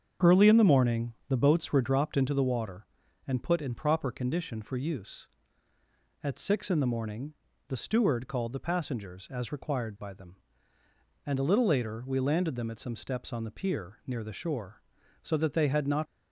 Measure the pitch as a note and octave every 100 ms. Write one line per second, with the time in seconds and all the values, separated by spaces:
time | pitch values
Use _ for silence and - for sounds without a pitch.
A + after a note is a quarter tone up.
0 | _ _ F3 F#3 G#3 A3+ G3+ C3+ B2 A#2
1 | A#2 - _ C3 C#3+ E3 - C#3 A#2+ C3+
2 | D3+ C#3 B2+ C#3 C3 A#2+ G#2+ F#2 - _
3 | _ _ - B2+ - E3+ C#3+ A#2 D3 D#3+
4 | C3 - B2+ E3 - A2 A2 B2+ D3 C3+
5 | - - - _ _ _ _ _ _ _
6 | _ _ C#3+ - - G3 - E3 B2+ A#2
7 | A2 G#2+ C#3+ - _ _ _ C3 - A3+
8 | G3+ A#2+ B2+ B2+ A#2 C3 - F3+ D#3 B2
9 | G2 F#2 - B2+ A#2+ C#3+ - C3+ A2+ G2+
10 | G2+ F#2+ F2+ F2+ _ _ _ _ _ _
11 | _ _ - C3+ C#3 G#3+ A3+ C3+ A2 A2+
12 | B2+ C3 C3 D#3+ F3 A#2+ A2+ A2 B2 A2+
13 | - B2+ - A#2 A2+ - F#3+ C3+ F2+ -
14 | - A#2+ G#2+ G2+ E3+ C3 G2 - _ _
15 | _ _ - D#3 D3+ E3 D3 D3 C#3 C#3+
16 | D#3 _ _